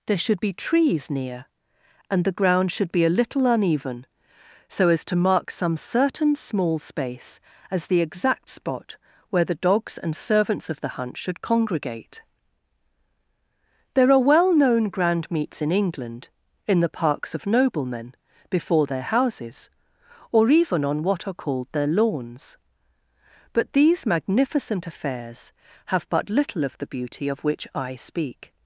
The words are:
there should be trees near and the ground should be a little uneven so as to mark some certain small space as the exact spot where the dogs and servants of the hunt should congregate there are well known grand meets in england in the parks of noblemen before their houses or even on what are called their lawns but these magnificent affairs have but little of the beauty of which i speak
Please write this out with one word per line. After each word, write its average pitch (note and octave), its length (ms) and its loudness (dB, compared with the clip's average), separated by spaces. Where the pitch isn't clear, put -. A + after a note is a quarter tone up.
there G3+ 100 2
should G3 240 0
be G3 140 -2
trees C4+ 580 0
near C3 360 -4
and F3+ 140 2
the F3+ 140 0
ground F#3 340 2
should F#3 200 -2
be E3+ 120 2
a E3 120 2
little B3+ 320 0
uneven D#3 580 0
so F3+ 220 2
as E3 160 2
to F3 100 -4
mark F#3 340 2
some E3 280 -2
certain C#4+ 580 0
small F3 420 -2
space - 640 -8
as F3+ 160 -4
the F3 140 4
exact - 480 -2
spot - 480 -10
where F3 140 2
the E3+ 100 -2
dogs F#3+ 420 0
and D#3+ 180 -4
servants G#3+ 540 0
of D#3 120 -6
the - 160 -6
hunt B2+ 200 -8
should - 240 -8
congregate G3+ 840 -4
there C4 180 6
are C4+ 200 6
well F4+ 220 4
known A#3 360 4
grand E3+ 400 0
meets D#3 320 -4
in D#3 100 2
england C3 560 -2
in F3+ 140 4
the E3 100 2
parks - 440 -2
of F3+ 120 -6
noblemen C3+ 680 0
before E3 340 2
their C3 240 -4
houses A3+ 640 -2
or A3+ 200 6
even C#4 340 4
on D3+ 180 0
what F3+ 240 -2
are F#3 80 -6
called C3 380 -4
their C#3+ 140 0
lawns D3+ 720 -2
but - 180 -2
these D#4 320 4
magnificent G3 840 0
affairs B2 680 -8
have F#3 240 -2
but E3+ 180 0
little G#3 360 0
of C3 120 -4
the A2+ 100 -8
beauty B2+ 420 -6
of C#3 160 -6
which D3+ 300 -2
i C3 200 -4
speak - 580 -8